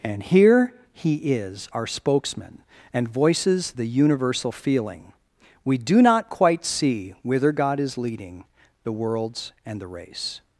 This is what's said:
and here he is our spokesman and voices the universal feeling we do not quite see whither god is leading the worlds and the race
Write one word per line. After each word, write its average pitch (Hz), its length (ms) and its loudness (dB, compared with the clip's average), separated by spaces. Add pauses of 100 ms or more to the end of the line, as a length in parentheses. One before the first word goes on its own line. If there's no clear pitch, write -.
and 101 200 -8
here 226 500 6 (200)
he 156 220 -2
is 107 580 -4
our 113 140 -4
spokesman - 760 -4 (300)
and 120 160 -2
voices 165 640 0
the 120 120 -4
universal 127 640 0
feeling 101 600 -4 (520)
we 135 140 0
do 151 220 4
not 233 300 4
quite 170 340 2
see 107 580 -4
whither 131 300 0
god 143 280 -2
is 135 180 -6
leading 107 460 -10 (400)
the 117 80 -6
worlds 113 600 -6 (120)
and 107 180 -10
the 92 60 -12
race - 520 -12 (200)